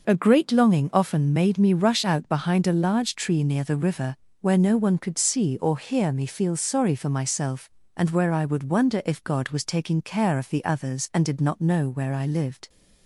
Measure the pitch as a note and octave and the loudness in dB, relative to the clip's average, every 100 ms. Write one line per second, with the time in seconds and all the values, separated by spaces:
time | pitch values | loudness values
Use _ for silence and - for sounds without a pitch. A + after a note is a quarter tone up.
0 | - F#3 G#3 C4+ E4 A#3+ A#3 E3 C#3 - | 2 2 6 4 4 4 6 4 2 -2
1 | F#3 D#3+ C#3+ D3+ F#3 F#3+ G3+ F3 G#3 A3+ | 0 0 2 2 2 2 2 4 2 0
2 | G3 D3+ - D3+ E3+ F#3 F3+ E3+ F3+ A3 | 0 -2 -2 -4 0 0 2 0 2 0
3 | A#3+ - - E3 C#3+ C#3 C#3 D3 F3+ F3 | -2 -6 -2 0 0 -2 -2 -2 -2 -2
4 | C3 C3 - _ F#3+ F#3+ F#3 A3+ G#3 F3+ | -6 -8 -18 _ 2 4 4 2 2 0
5 | - E3 - C4 F3+ C3 D#3+ D3+ - C4 | -2 -4 -2 0 -2 0 -2 -2 -2 -2
6 | F3+ C3+ C3+ - F#3 E3+ - C4+ A#3 C#3 | 0 -2 -4 -2 -2 -2 -2 0 0 0
7 | D3 C3+ C3 - C#3+ C3 - - - - | -2 -2 -2 -4 -4 -6 -12 -20 -18 -2
8 | E3+ E3+ F3 D#3+ D3+ D3 C#3 F#3 C4 G3+ | 0 2 2 0 0 -2 0 0 2 0
9 | - D#3 - C#3 C3 D3 - E3+ D#3+ D#3+ | -4 -6 -2 -4 -2 -6 -4 -4 0 -2
10 | - G3 G#3+ C#3 C3+ D3 - D3+ C3+ C3 | -2 -2 0 0 -2 -4 -2 -4 -4 -6
11 | - - D#3 C#3+ C#3+ - E3 F3 C#3 C3 | -4 0 0 0 -2 0 0 0 -2 -4
12 | C3+ C3+ C#3 D#3+ C3+ C3 - _ _ _ | -4 -4 -2 -2 -4 -8 -20 _ _ _